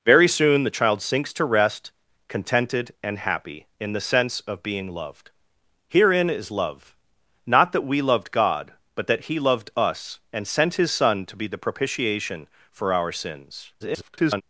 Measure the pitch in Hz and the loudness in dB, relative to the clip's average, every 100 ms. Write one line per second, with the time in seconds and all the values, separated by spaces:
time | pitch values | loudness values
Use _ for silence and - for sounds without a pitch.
0 | 113 143 175 - 151 143 123 - 113 104 | 8 8 8 4 4 4 0 0 0 2
1 | - 131 147 - 147 107 107 - - _ | -2 -4 -4 -4 0 4 4 0 -18 _
2 | _ _ _ 107 92 123 123 123 120 _ | _ _ _ -8 0 0 0 -4 -6 _
3 | 104 101 98 82 82 76 _ _ 104 104 | -8 -6 -4 -4 -6 -18 _ _ -6 -6
4 | - 127 123 - - 95 107 101 95 85 | 0 0 0 -6 -8 -8 -6 -6 -6 -10
5 | 76 - - _ _ _ _ _ _ 170 | -10 -14 -20 _ _ _ _ _ _ 4
6 | 208 180 175 113 104 101 82 71 - _ | 4 4 0 -2 -6 -4 -4 -4 -20 _
7 | _ _ _ _ - 123 175 180 135 143 | _ _ _ _ 4 4 6 0 -2 -2
8 | 135 117 - 117 101 76 - _ _ - | 2 0 0 2 2 2 -6 _ _ -8
9 | 107 110 - 160 135 123 101 - 101 78 | -2 -2 -2 -2 0 0 -2 -2 -2 -2
10 | - - _ 110 101 - 165 185 170 - | -12 -16 _ -10 -4 0 0 0 -2 2
11 | 127 101 92 95 107 98 - - 135 - | 2 2 -6 -10 -8 -6 -6 -4 -6 -2
12 | 117 107 - 85 71 _ _ - 98 92 | -2 -2 -4 -10 -12 _ _ -6 0 0
13 | 85 85 90 73 69 - - _ 107 156 | 0 -6 -10 -10 -16 -20 -20 _ -8 -8
14 | - - 160 101 | -10 -2 0 0